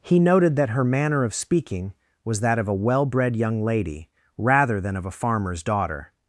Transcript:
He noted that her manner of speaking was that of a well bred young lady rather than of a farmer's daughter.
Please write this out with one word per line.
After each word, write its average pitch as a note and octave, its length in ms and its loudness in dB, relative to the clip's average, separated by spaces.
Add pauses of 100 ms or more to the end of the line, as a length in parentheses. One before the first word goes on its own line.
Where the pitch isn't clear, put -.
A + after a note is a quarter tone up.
He F3 180 4
noted F3 360 4
that C3+ 160 0
her C3 120 0
manner C#3 400 0
of A2+ 100 -2
speaking G2 600 -4 (320)
was A2+ 160 -4
that A#2 180 2
of G#2 80 -2
a G#2 60 0
well A#2+ 320 0
bred B2+ 300 0
young A2 280 -2
lady F2+ 460 -4 (280)
rather A#2+ 440 2
than G2 140 -4
of F#2 100 -6
a F#2+ 60 -6
farmer's G2+ 520 -4
daughter. F2 500 -4 (160)